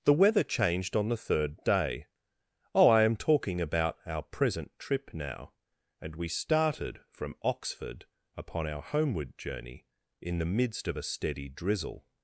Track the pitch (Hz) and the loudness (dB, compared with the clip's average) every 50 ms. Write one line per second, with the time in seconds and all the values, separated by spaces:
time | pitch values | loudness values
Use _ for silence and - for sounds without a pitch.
0 | _ 147 147 156 190 208 214 208 - - - - 104 87 87 92 92 - - 107 | _ 4 6 8 6 6 6 2 0 0 0 0 2 2 2 0 -2 0 0 0
1 | 104 110 117 110 - - 85 78 76 73 76 - _ 113 101 95 82 67 60 65 | 0 0 -2 -4 0 0 2 2 2 -2 -4 -2 _ 2 2 2 2 -2 -4 -8
2 | - _ _ _ _ _ _ _ _ _ _ _ _ _ _ 190 180 127 113 110 | -10 _ _ _ _ _ _ _ _ _ _ _ _ _ _ 6 8 8 8 8
3 | 110 110 113 - - - 156 135 - - 90 87 85 76 - 82 80 80 - _ | 6 4 4 0 2 2 2 4 2 -2 -2 -2 -2 0 2 2 2 0 -2 _
4 | _ 85 80 78 - _ - - 139 123 - 85 76 - _ _ - - 139 135 | _ -6 -4 -4 -6 _ -4 -2 0 0 0 -4 -8 -8 _ _ -4 -4 -4 -4
5 | _ - - 80 73 67 - - 73 - _ _ _ _ _ _ _ _ _ _ | _ -8 -8 -6 -6 -6 -6 -8 -12 -16 _ _ _ _ _ _ _ _ _ _
6 | - - 78 78 85 80 - - - - 156 156 160 156 - - - 64 55 - | -10 -10 -6 -4 -4 -4 -4 -6 0 2 2 2 2 0 -2 -4 -6 -8 -8 -10
7 | _ _ _ - 73 73 67 _ - 117 127 _ - - - - 69 60 60 - | _ _ _ -8 -6 -6 -6 _ -2 -2 -2 _ -8 -12 -10 -8 -10 -10 -10 -12
8 | - _ _ _ _ _ _ - 80 - - 85 80 78 76 73 - - - 147 | -16 _ _ _ _ _ _ -12 -12 -6 -4 -4 -2 -2 -4 -6 -6 -2 -2 0
9 | 156 147 104 82 73 65 - - - - 67 60 58 62 64 - _ _ _ _ | 0 0 0 -2 -4 -6 -10 -10 -8 -8 -8 -8 -8 -12 -14 -16 _ _ _ _
10 | _ _ _ _ - 87 87 85 82 85 95 113 127 120 113 - - 85 76 71 | _ _ _ _ -6 -4 -2 0 0 0 0 0 0 -2 -2 -6 -6 -6 -6 -6
11 | - - - - - 80 69 67 69 69 67 - 85 95 107 90 73 64 53 53 | -8 -8 -8 -4 -4 -4 -4 -4 -8 -10 -10 -4 -2 -2 -2 -2 -2 -8 -10 -12
12 | _ _ _ _ | _ _ _ _